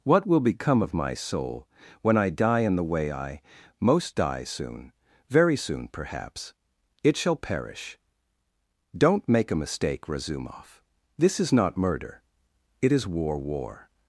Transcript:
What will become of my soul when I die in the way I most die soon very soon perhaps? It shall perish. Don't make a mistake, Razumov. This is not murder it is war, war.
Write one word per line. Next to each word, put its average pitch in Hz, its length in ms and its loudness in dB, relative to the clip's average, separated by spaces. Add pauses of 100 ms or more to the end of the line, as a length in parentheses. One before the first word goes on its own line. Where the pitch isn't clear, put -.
What 165 220 4
will 170 140 4
become 123 420 2
of 80 140 -2
my 69 200 -2
soul 62 540 -6 (340)
when 110 140 4
I 101 140 4
die 113 300 2
in 104 160 2
the 87 80 0
way 80 280 -2
I 69 300 -10 (380)
most 143 360 2
die 67 280 -2
soon 62 480 -10 (380)
very 160 260 4
soon 64 320 -6
perhaps? - 680 -12 (500)
It 151 120 4
shall 170 200 -2
perish. - 640 -8 (1000)
Don't 170 320 2
make 117 240 2
a 90 40 0
mistake, 73 520 -4
Razumov. 69 760 -10 (360)
This 180 220 2
is 175 120 0
not 101 260 4
murder 90 440 -2 (600)
it 131 120 4
is 123 120 0
war, 82 320 -2
war. 69 520 -8 (180)